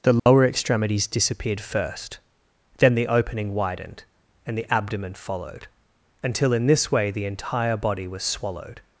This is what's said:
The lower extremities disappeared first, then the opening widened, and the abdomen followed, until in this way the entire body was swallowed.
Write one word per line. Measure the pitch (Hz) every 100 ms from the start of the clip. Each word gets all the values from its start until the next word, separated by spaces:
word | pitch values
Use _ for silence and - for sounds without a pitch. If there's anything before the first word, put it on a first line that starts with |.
The | 127
lower | 120 - 135
extremities | 131 127 - 113 110 104
disappeared | - 117 - 107 120 101
first, | - 107 82 - - - _ _ _ _ _ -
then | 131
the | 117 117
opening | 120 113 113 104
widened, | 101 95 90 82 - - _ _ _ -
and | 113
the | -
abdomen | 117 104 101 95
followed, | 95 - 95 80 - - _ _ _ _ _
until | 131 117 135
in | 120
this | 120 151 -
way | 127 104
the | 104
entire | 101 101 - 127 117 110
body | 107 98 92
was | 92
swallowed. | - - 101 85 - 110 _ _